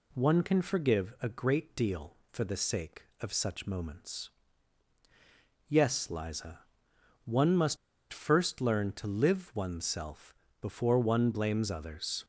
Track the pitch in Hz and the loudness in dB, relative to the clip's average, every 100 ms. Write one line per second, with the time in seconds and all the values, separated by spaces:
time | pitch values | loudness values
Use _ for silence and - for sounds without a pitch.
0 | _ 131 135 170 170 190 - 185 139 107 | _ 0 4 4 4 0 0 0 4 4
1 | 92 - 120 - 123 147 156 - 110 87 | 2 -6 -8 -2 0 0 -2 -2 -2 -2
2 | 76 _ _ - 98 95 - 95 80 - | -8 _ _ -6 -4 -4 -4 -4 -6 -14
3 | _ _ 101 - - - - 92 82 82 | _ _ -6 -4 -4 -6 -6 -4 -6 -10
4 | - - - _ _ _ _ _ _ _ | -14 -14 -14 _ _ _ _ _ _ _
5 | _ _ _ _ _ _ _ 147 143 - | _ _ _ _ _ _ _ 4 4 0
6 | - 82 82 82 82 80 _ _ _ _ | -6 -6 -6 -8 -12 -16 _ _ _ _
7 | _ _ - 117 156 185 156 - _ _ | _ _ -4 2 4 4 2 -2 _ _
8 | _ - - 160 175 - 123 107 101 - | _ -12 2 4 4 -2 0 2 0 -4
9 | 107 101 147 190 180 107 92 85 - - | -6 2 2 2 -4 -6 -4 -4 -6 -6
10 | 78 71 - _ _ _ 104 - 120 123 | -8 -12 -20 _ _ _ -10 -2 2 4
11 | 110 117 120 107 107 107 107 82 76 78 | 4 4 4 2 0 0 -2 -4 -8 -10
12 | - - | -8 -8